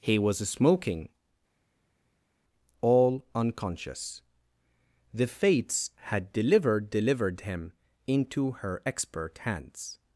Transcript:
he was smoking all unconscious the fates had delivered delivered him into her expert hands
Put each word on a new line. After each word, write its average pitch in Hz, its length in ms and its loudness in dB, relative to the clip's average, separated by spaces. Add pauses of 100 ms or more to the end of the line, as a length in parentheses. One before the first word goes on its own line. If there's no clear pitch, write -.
he 110 140 4
was 104 320 0
smoking 123 600 0 (1700)
all 127 420 4 (100)
unconscious 101 880 -4 (920)
the 120 140 0
fates - 680 0
had 98 380 -6
delivered 110 560 2
delivered 107 500 0
him 87 320 -8 (340)
into 135 540 0
her 92 240 -6
expert - 540 -8
hands - 600 -8 (160)